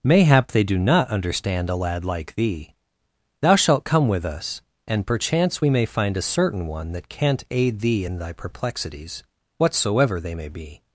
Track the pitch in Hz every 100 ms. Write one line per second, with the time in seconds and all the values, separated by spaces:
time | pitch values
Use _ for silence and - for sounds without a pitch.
0 | 123 180 165 135 - 113 98 95 95 170
1 | 135 107 90 - 101 90 90 90 90 87
2 | 90 85 80 - 113 82 76 _ _ _
3 | _ _ _ _ 156 196 - 139 - 160
4 | 127 92 82 78 - - _ _ - 107
5 | 95 117 - 165 180 - 151 131 113 -
6 | 101 95 - - 180 92 80 78 82 87
7 | - - 147 135 - 127 127 107 117 110
8 | 90 90 82 87 - - 123 - - -
9 | 80 - _ _ _ _ 165 - 107 107
10 | 135 90 82 82 78 80 78 - _